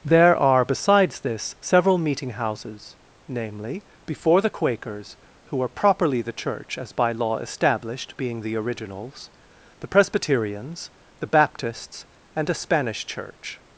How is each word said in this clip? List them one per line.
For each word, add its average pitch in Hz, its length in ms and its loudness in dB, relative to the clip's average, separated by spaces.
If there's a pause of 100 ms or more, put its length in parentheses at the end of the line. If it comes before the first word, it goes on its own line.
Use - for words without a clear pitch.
There 165 320 6
are, 131 300 4
besides 185 540 2
this, - 420 -6
several 180 380 4
meeting 143 320 -2
houses; 107 640 -6 (320)
namely, 113 560 -6 (240)
before 160 340 2
the 196 80 0
quakers, 110 680 -4 (280)
who 135 160 -2
are 127 80 -2
properly 151 540 2
the 117 100 -6
church - 460 -8
as 127 120 -10
by 117 200 0
law 113 260 -2
established, 120 800 -2
being 120 240 -4
the 110 140 -4
originals; 110 720 -8 (500)
the - 80 -12
presbyterians, 131 1040 0 (300)
the - 80 -6
baptists, - 800 0 (260)
and 156 160 -2
a 175 60 0
Spanish 135 520 -2
church. - 520 -12 (180)